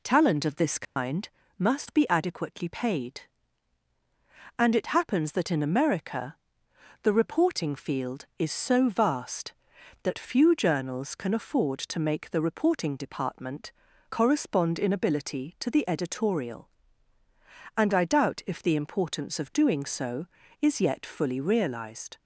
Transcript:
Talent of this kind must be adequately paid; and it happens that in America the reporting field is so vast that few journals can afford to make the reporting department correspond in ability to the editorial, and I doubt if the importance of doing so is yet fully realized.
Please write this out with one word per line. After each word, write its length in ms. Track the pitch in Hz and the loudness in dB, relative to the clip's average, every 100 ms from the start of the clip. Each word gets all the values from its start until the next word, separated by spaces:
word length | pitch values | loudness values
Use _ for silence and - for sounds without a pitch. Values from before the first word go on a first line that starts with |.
Talent 420 | - 262 302 151 | 4 4 6 4
of 100 | 151 | 0
this 240 | 147 156 - | 0 -2 -2
kind 500 | - 135 127 156 - _ _ _ | -6 -6 -4 -4 -6 _ _ _
must 340 | 185 277 - | 0 0 0
be 160 | - 294 | 0 4
adequately 580 | 170 170 - 160 - 170 | 2 0 -6 -8 -6 -8
paid; 640 | - 240 170 123 - - _ _ _ _ _ _ _ _ _ _ - - - | -2 -2 -2 -4 -10 -20 _ _ _ _ _ _ _ _ _ _ -20 -16 0
and 180 | 233 | 2
it 120 | 233 - | 2 2
happens 460 | 330 339 185 151 | -2 0 -2 0
that 180 | 190 - | -2 0
in 100 | 160 | 0
America 760 | 147 202 302 180 - 135 123 - _ _ _ _ - - | 2 2 2 0 -4 -8 -8 -14 _ _ _ _ -20 -2
the 100 | 214 | 2
reporting 640 | 208 214 - 359 - 156 | 2 0 2 2 2 -4
field 500 | 139 - 135 127 135 - _ | -4 -2 -2 -2 -8 -14 _
is 120 | 160 | -4
so 380 | - - 247 254 | -4 0 2 2
vast 640 | 202 202 127 120 - - _ _ - - - | 2 2 0 -6 -12 -12 _ _ -20 -20 -6
that 160 | 143 - | -6 -6
few 380 | - 247 320 | 0 4 6
journals 580 | 320 185 143 131 127 139 | 6 2 2 -2 -6 -8
can 220 | - 190 | -6 -2
afford 420 | 220 - 285 151 135 | -2 0 0 0 -2
to 220 | - 170 | -6 -2
make 320 | 156 151 - | 0 -2 -2
the 100 | 165 | 0
reporting 540 | 160 - 320 330 151 135 | 0 0 0 0 -4 -4
department 760 | 135 - 131 - 127 143 - _ _ _ _ | -8 -4 -4 -4 -10 -10 -14 _ _ _ _
correspond 680 | - 233 294 - 190 165 165 | 0 2 2 0 0 2 0
in 120 | 190 | 0
ability 600 | 190 196 147 - 139 139 _ | 0 0 0 -4 -8 -8 _
to 100 | 247 | -2
the 180 | 294 - | -2 0
editorial, 840 | 160 175 - 214 175 120 113 - _ _ _ _ _ _ _ _ - - - | -4 -4 -2 -2 -2 -4 -10 -16 _ _ _ _ _ _ _ _ -20 -6 0
and 160 | 208 | 2
I 100 | 190 | 4
doubt 380 | 175 294 208 - - | 4 4 2 -2 -8
if 160 | 170 | -4
the 120 | 180 | 0
importance 640 | 151 147 - 147 - 143 - | 0 0 -2 -2 -4 -6 -6
of 140 | 147 | -2
doing 320 | - 302 147 | 2 4 2
so 400 | 139 - 127 123 175 _ - _ | -4 -6 -4 -4 -8 _ -20 _
is 180 | 294 - | 0 2
yet 240 | 165 - | 0 0
fully 340 | - - 143 127 | -8 -2 -2 0
realized. 800 | 151 233 170 120 110 110 - - | 2 2 2 -2 -10 -14 -16 -18